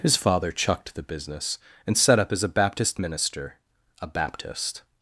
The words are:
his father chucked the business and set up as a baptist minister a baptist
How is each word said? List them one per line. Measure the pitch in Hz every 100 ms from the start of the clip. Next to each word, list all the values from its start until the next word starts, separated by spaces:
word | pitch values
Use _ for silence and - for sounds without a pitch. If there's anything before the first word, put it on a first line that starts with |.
his | 165 -
father | 104 92 87
chucked | - - 87 -
the | -
business | 73 80 73 73 - - - -
and | -
set | 110 - 113
up | 98
as | 98
a | 98
baptist | 104 101 - 117 -
minister | 87 78 - 76 71 - _ _ _ _
a | 80
baptist | 82 78 - - - - - _ _